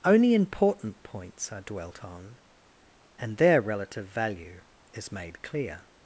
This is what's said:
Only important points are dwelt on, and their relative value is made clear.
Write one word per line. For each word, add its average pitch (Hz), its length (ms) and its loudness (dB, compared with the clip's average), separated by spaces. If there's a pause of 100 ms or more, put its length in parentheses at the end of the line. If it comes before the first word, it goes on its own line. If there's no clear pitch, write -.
Only 226 300 8
important 196 680 2
points - 480 -12
are 101 100 -12
dwelt 90 420 -12
on, 95 340 -16 (800)
and 110 180 -8
their 160 240 6
relative 101 460 -6
value 90 540 -6 (320)
is - 180 -14
made 87 320 -12
clear. 101 400 -8 (220)